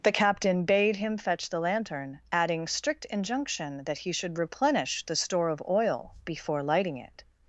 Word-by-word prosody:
The 215 - +7
captain 200 -3 +3
bade 205 +3 +5
him 215 +1 -3
fetch 175 -4 -1
the 170 - -2
lantern, 165 -7 -3
adding 170 -1 +2
strict 300 - -1
injunction 200 - -3
that 150 -1 -4
he 180 -2 -4
should 170 0 -3
replenish 170 - +1
the 165 - -5
store 170 +1 +2
of 155 - -3
oil 205 +3 +1
before 155 -3 -4
lighting 155 +1 +2
it. 120 - -15
175 Hz, 170 wpm, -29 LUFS, 160-205 Hz, -, The